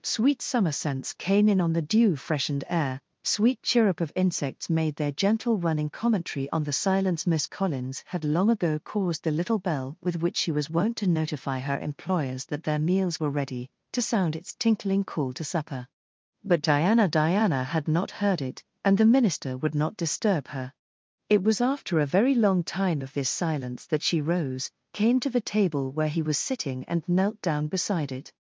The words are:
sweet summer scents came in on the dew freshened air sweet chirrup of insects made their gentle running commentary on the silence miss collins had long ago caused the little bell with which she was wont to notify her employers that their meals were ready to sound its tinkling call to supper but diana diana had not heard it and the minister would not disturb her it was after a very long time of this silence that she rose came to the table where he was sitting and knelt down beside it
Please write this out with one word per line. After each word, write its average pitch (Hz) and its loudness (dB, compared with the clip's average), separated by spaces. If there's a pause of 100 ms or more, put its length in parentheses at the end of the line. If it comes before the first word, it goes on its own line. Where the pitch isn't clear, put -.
sweet 262 0
summer 196 0
scents 135 -4
came 202 2
in 196 4
on 165 2
the 165 2
dew 214 4
freshened 139 -2
air 139 -2 (200)
sweet 233 0
chirrup 214 2
of 160 -2
insects 175 -2
made 160 0
their 147 -2
gentle 220 0
running 156 0
commentary 170 -2
on 156 0
the 143 -4
silence 190 0
miss 160 2
collins 135 -4
had 156 -6
long 170 2
ago 165 0
caused 185 -2
the 160 0
little 175 0
bell 147 -4
with 175 -2
which 170 -2
she - -2
was 147 -2
wont 190 0
to 196 -2
notify 156 0
her 139 -4
employers 143 -4
that 147 -6
their 151 0
meals 180 0
were 151 0
ready 135 -4 (220)
to 247 -2
sound 185 0
its - -12
tinkling 202 0
call 135 -2
to 156 -8
supper 143 -6 (560)
but 180 2
diana 180 4
diana 160 2
had 147 -2
not 160 0
heard 196 0
it - -6 (200)
and 196 4
the 220 6
minister 190 2
would 151 -2
not 151 0
disturb 170 -2
her 131 -8 (560)
it 202 4
was 214 2
after 247 0
a 147 2
very 226 4
long 196 4
time 175 -2
of 139 -12
this 135 -2
silence 135 -4
that 151 0
she - 0
rose 143 -2 (220)
came 240 2
to 262 -2
the 233 0
table 156 0
where 156 0
he 156 0
was 147 0
sitting 131 -4
and 170 -2
knelt 190 2
down 151 0
beside 170 -2
it 135 -10 (220)